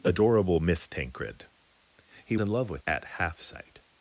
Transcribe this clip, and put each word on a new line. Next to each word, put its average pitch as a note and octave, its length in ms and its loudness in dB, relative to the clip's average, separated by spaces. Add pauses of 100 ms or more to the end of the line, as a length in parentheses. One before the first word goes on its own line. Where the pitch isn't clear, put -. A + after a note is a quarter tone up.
Adorable F#2+ 560 4
Miss E2 280 0
Tancred! B1+ 580 -10 (800)
He A#2 140 -2
in G2+ 80 0
love A2+ 220 0
with D2 160 -8
at D2+ 180 -2
half - 360 -4
sight. - 400 -12 (200)